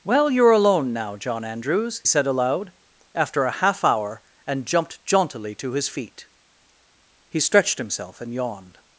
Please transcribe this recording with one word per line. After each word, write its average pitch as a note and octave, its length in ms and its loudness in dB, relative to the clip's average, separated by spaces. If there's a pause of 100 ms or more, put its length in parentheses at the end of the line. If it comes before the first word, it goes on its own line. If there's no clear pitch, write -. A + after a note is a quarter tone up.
"Well, C#4+ 280 2
you're B3 200 6
alone G3 420 4
now, A2 220 -6
John A2+ 300 -4
Andrews," C#3 580 -4
said C#3 240 2
aloud, C3+ 460 0 (420)
after D3 300 -2
a B2 80 -2
half F#3 320 0
hour, A2 360 0 (240)
and C3+ 220 -4
jumped - 380 -2
jauntily A#2+ 500 0
to B2+ 180 -6
his C#3 140 -2
feet. - 400 -10 (1000)
He D#3+ 120 -4
stretched - 360 2
himself G2+ 420 -10
and A#2 140 -10
yawned. G#2 460 -8 (200)